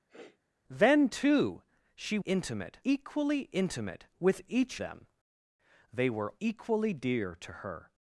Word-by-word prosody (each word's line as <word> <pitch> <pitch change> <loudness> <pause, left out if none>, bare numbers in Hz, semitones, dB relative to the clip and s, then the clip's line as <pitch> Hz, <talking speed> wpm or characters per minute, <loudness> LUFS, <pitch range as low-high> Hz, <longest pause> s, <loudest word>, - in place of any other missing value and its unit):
Then, 275 - +7
too, 285 +2 +2 0.3
she 215 -1 -3
intimate 135 - -3
equally 280 +2 0
intimate 130 - -3
with 185 +1 +2
each 250 +2 0
them; - - -10 0.8
they 125 0 +1
were 105 -2 -5
equally 220 0 -1
dear 120 - -3
to - - -14
her. - - -10
190 Hz, 110 wpm, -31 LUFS, -, 0.8 s, Then